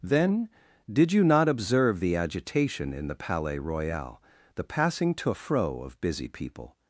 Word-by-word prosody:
Then 190 +10 +2 0.4
did 165 +5 +5
you 210 -1 +6
not 155 -1 +6
observe 120 - +2
the 90 -1 0
agitation 85 - -2
in 70 +1 -7
the 75 - -6
Palais 75 -3 -4
Royal, 80 -3 -6 0.3
the - - -6
passing 170 +2 0
to - - -1
fro 65 -1 -2
of 65 -1 -15
busy - - -3
people? - - -13
110 Hz, 155 wpm, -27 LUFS, -, 0.4 s, you